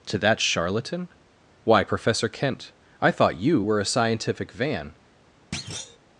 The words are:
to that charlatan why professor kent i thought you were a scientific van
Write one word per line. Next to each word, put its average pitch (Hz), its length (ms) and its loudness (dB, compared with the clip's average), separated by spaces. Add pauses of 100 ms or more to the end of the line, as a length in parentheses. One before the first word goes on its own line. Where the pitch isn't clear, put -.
to - 100 -4
that 101 220 2
charlatan 107 680 -2 (540)
why 101 200 6
professor - 460 0
kent - 420 -6 (300)
i 170 100 4
thought 90 260 2
you 139 240 2
were 107 200 2
a 98 60 0
scientific 113 680 -2
van 98 420 -6 (1300)